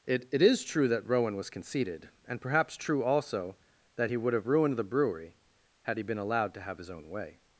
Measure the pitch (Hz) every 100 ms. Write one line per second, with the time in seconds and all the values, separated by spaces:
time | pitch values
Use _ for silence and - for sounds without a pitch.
0 | - 127 - 139 190 262 - 165 131 117
1 | 101 123 113 101 92 98 - 143 107 80
2 | - _ - 120 127 151 - - - 143
3 | 120 147 143 104 90 98 _ _ _ -
4 | 117 120 120 117 104 151 151 120 101 127
5 | 135 80 82 _ _ _ _ _ - 110
6 | 104 107 101 117 101 101 98 90 87 85
7 | 78 101 82 87 _